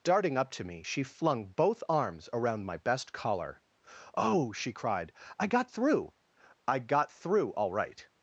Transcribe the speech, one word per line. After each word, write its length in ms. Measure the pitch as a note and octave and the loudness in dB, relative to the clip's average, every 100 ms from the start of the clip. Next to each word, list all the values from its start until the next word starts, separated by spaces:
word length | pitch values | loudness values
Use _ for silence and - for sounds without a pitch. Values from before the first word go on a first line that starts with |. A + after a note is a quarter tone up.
Darting 320 | - F#3+ F#3 | 4 4 4
up 140 | C3 C3 | 0 -2
to 140 | - | -4
me, 200 | F#2 E2+ | -10 -8
she 220 | D#2+ - | -6 -4
flung 440 | C3 - D#3+ B2+ G2 | -4 0 0 0 -2
both 360 | F#2+ F3+ A#3 - | 2 2 2 0
arms 400 | D#3 A2+ E2 - | 0 0 -6 -6
around 320 | A#2+ A#2+ A2 | -2 0 -2
my 120 | F#2+ E2+ | -4 -4
best 340 | A#2+ C3 - | 0 0 -2
collar." 520 | - A#2+ F#2+ D2 - _ _ - - - - | -6 -2 -2 -4 -12 _ _ -20 -20 -6 0
Oh," 360 | - G3 B2 | 2 2 2
she 180 | G2+ - | -2 -8
cried," 400 | - A#2+ F#2+ E2 - - - | -4 -2 -2 -4 -12 -18 -4
I 60 | G3+ | 0
got 200 | A#3+ B3 | 2 0
through! 440 | - C4+ C4 - _ _ _ - _ - | 0 2 2 0 _ _ _ -20 _ -2
I 100 | C3+ | -2
got 320 | A#2 C#3+ D3 | 2 2 2
through 400 | - E3+ G#3 B2+ | -4 0 2 2
all 180 | - G2+ | 0 0
right 360 | G2+ E2+ - - _ | 0 -2 -8 -20 _